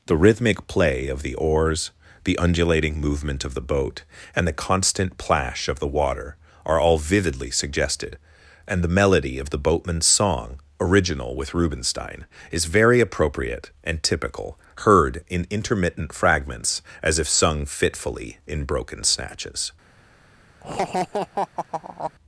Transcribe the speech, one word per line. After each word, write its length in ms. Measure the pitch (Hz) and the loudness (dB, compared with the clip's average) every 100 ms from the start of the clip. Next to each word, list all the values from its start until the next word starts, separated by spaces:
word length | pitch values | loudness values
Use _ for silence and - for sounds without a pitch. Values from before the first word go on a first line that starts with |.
| - | 0
The 100 | 82 | 6
rhythmic 480 | 98 110 117 98 | 6 6 2 0
play 420 | - 98 82 65 67 | -2 2 2 2 -4
of 140 | 67 | -6
the 140 | 71 | -6
oars, 560 | - 80 78 80 78 - _ - - | -2 2 2 2 0 -6 _ -20 -8
the 140 | - - | -4 0
undulating 600 | 87 85 85 80 76 76 | 2 2 4 2 2 -2
movement 460 | 73 71 73 67 | -2 -2 -4 -6
of 80 | 69 | -6
the 80 | 64 | -8
boat, 420 | 60 69 65 - - - - | -4 -2 -2 -8 -20 -20 -8
and 120 | - 87 | -2 -2
the 60 | |
constant 680 | 78 - 95 98 - 92 - | -4 0 0 2 0 -4 -6
plash 480 | - 80 64 - - | 0 0 0 -6 -6
of 120 | 71 | -4
the 80 | 73 | -2
water, 500 | 73 71 64 - - _ _ | 0 0 -2 -10 -16 _ _
are 140 | - 82 | 0 4
all 180 | 85 80 | 4 4
vividly 540 | 76 101 87 65 64 | 4 2 2 -4 -6
suggested, 680 | - 73 73 69 - - - _ _ _ _ - | -4 -4 -2 -2 -4 -8 -12 _ _ _ _ -4
and 160 | 92 | -2
the 120 | 85 | 2
melody 420 | 92 101 90 69 65 | 4 6 4 0 -8
of 140 | 69 | -6
the 80 | 73 | -2
boatman's 480 | 76 82 - 82 - | 0 0 -2 0 2
song, 520 | - 104 65 55 67 _ _ | 4 2 0 -6 -16 _ _
original 560 | 87 101 90 69 60 | 4 4 4 -4 -6
with 180 | 64 67 | -8 -4
Rubinstein, 720 | 85 85 64 60 - - - - - - | 0 0 -2 -6 -6 -10 -14 -18 -20 -8
is 160 | 82 | -4
very 340 | 80 98 113 123 | 0 4 6 6
appropriate 680 | 113 - 76 71 62 58 - _ | 2 2 0 0 -6 -8 -12 _
and 180 | - 80 | -8 -4
typical, 580 | - 85 60 - 50 - _ - | -2 -2 -4 -8 -12 -14 _ -2
heard 440 | 110 95 69 82 - | 6 6 6 -2 -6
in 180 | 87 85 | -6 -4
intermittent 600 | 104 - 104 85 - 73 | -6 -2 0 0 -2 -10
fragments 680 | - 90 78 67 60 - - - - | 0 2 2 -2 -6 -4 -6 -10 -4
as 160 | 82 80 | -2 0
if 100 | 78 | 0
sung 380 | - 87 76 73 | 2 2 0 -6
fitfully 720 | - 82 - - 60 55 - - | -2 -2 -2 -8 -8 -12 -14 -8
in 160 | 76 | -8
broken 400 | 65 69 - - | -4 -4 -6 -4
snatches. 680 | - - 60 - - - - _ _ _ _ _ _ _ _ _ - - - 185 180 208 180 - 185 - - 156 - 170 156 _ | -2 -2 -6 -12 -12 -8 -10 _ _ _ _ _ _ _ _ _ -12 -6 -2 -2 -4 -4 -6 -4 -6 -6 -8 -10 -10 -10 -10 _